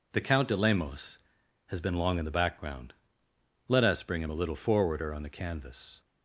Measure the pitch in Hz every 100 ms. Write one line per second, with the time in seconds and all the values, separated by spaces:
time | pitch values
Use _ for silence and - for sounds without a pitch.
0 | _ 104 - 135 127 98 110 98 73 71
1 | - - _ _ _ _ _ 92 92 87
2 | 87 90 78 87 87 - 76 67 62 -
3 | _ _ _ _ _ _ - 127 113 87
4 | - 85 78 78 85 76 - 107 90 76
5 | 78 76 73 - 87 80 69 - - -
6 | _ _